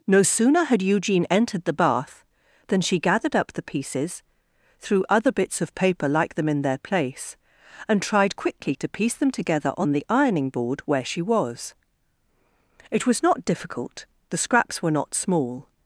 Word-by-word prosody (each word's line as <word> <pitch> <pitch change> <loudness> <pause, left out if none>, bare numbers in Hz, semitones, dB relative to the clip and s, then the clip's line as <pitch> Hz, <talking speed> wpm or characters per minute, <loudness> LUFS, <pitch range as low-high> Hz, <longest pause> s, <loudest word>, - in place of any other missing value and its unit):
No 195 0 +7
sooner 265 - +5
had 250 - +2
Eugene 190 -2 +2
entered 195 -1 +1
the 165 -4 -2
bath - - 0 0.4
than 195 -3 +2
she 180 +1 +1
gathered 230 - +1
up - - 0
the - - -7
pieces, 145 +2 -6 0.6
threw 195 -4 0
other 225 +7 +4
bits 190 -4 -2
of 170 - -5
paper 185 -6 +1
like 160 +3 0
them 160 -3 -1
in 145 -1 -1
their 135 -1 -1
place 150 -10 -4 0.5
and 215 -2 +2
tried 200 0 +2
quickly 170 - -4
to - - -6
piece 230 +4 -1
them 285 -3 0
together 155 - -2
on - - 0
the 145 0 -1
ironing 220 - +2
board 125 +2 -4
where 135 -4 -1
she 170 - -4
was. 180 - -2 1.2
It 220 +4 -1
was 245 +3 +2
not 350 +1 +2
difficult; - - -6 0.3
the - - -1
scraps 240 -2 +2
were 170 -3 0
not 145 -3 -2
small. 135 - -1
185 Hz, 175 wpm, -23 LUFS, 145-220 Hz, 1.2 s, No